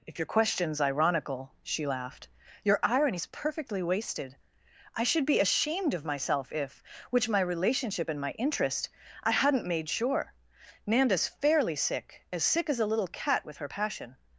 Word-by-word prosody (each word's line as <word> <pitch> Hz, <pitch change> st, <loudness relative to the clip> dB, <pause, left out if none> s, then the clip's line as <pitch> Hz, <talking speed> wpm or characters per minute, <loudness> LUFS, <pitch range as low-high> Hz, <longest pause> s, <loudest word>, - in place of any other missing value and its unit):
"If 155 Hz, -, -13 dB
your 165 Hz, -, -1 dB
question's 175 Hz, -9 st, +1 dB
ironical," 140 Hz, -2 st, +1 dB
she 155 Hz, -, -2 dB
laughed, 130 Hz, 0 st, -5 dB, 0.4 s
"your 200 Hz, 0 st, +4 dB
irony's 250 Hz, -, +2 dB
perfectly 290 Hz, -, -4 dB
wasted. 170 Hz, -, -3 dB, 0.6 s
I 230 Hz, -, 0 dB
should 300 Hz, +2 st, +3 dB
be 295 Hz, -, +4 dB
ashamed 310 Hz, -, +2 dB
of 160 Hz, -2 st, -4 dB
myself 140 Hz, -2 st, -1 dB
if, 140 Hz, -3 st, -4 dB, 0.3 s
which 245 Hz, -2 st, +3 dB
my 200 Hz, -3 st, +3 dB
relationship 185 Hz, +1 st, 0 dB
and 150 Hz, -2 st, -3 dB
my 140 Hz, -, -2 dB
interest, 275 Hz, +7 st, 0 dB, 0.3 s
I -, -, +3 dB
hadn't 275 Hz, -3 st, +3 dB
made 160 Hz, -3 st, -2 dB
sure. 250 Hz, +4 st, -1 dB, 0.5 s
Nanda's 225 Hz, -4 st, +3 dB
fairly 300 Hz, +2 st, +2 dB
sick -, -, -3 dB
as -, -, -1 dB
sick 335 Hz, -1 st, +3 dB
as 260 Hz, -5 st, 0 dB
a 220 Hz, -, +3 dB
little 215 Hz, -3 st, 0 dB
cat -, -, 0 dB
with 150 Hz, -, -12 dB
her 145 Hz, -, -6 dB
passion." 190 Hz, -, -5 dB
190 Hz, 165 wpm, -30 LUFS, 150-250 Hz, 0.6 s, your